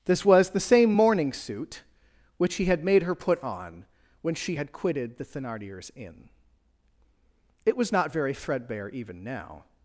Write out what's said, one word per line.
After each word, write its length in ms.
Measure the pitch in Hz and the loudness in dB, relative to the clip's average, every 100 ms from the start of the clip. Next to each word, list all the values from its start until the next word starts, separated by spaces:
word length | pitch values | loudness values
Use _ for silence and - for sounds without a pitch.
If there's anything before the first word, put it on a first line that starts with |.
This 200 | - 180 | 0 2
was 260 | 202 185 185 | 6 6 6
the 100 | 196 | -2
same 340 | - 240 233 | 4 6 6
mourning 400 | 208 220 208 143 | 6 4 4 0
suit 520 | - - 104 156 - _ _ _ _ _ _ | -4 -10 -10 -10 -16 _ _ _ _ _ _
which 180 | 175 - | -2 0
he 100 | 185 | 0
had 180 | 175 | 0
made 200 | 170 196 | 4 4
her 100 | 175 | 4
put 280 | 175 - 170 | -4 0 -2
on 440 | 127 95 90 85 - _ _ _ | -2 -8 -12 -16 -20 _ _ _
when 120 | 165 | -6
she 220 | 165 - | -4 -4
had 180 | 151 147 | -6 -6
quitted 460 | - 185 143 120 117 | -4 -2 -2 -6 -10
the 60 | |
Thénardiers' 640 | 139 147 127 110 101 95 - | -12 -10 -8 -10 -12 -14 -16
inn. 360 | - 98 80 - _ _ _ _ _ _ _ _ _ _ _ _ _ | -16 -18 -18 -20 _ _ _ _ _ _ _ _ _ _ _ _ _
It 120 | - 254 | -2 0
was 160 | 233 | 0
not 200 | 190 151 | 0 0
very 220 | 156 135 | -2 -4
threadbare 540 | 131 - 135 120 107 101 | -4 -6 -6 -6 -10 -8
even 320 | 131 110 90 | -10 -12 -14
now. 440 | 104 123 76 78 _ _ | -12 -12 -12 -18 _ _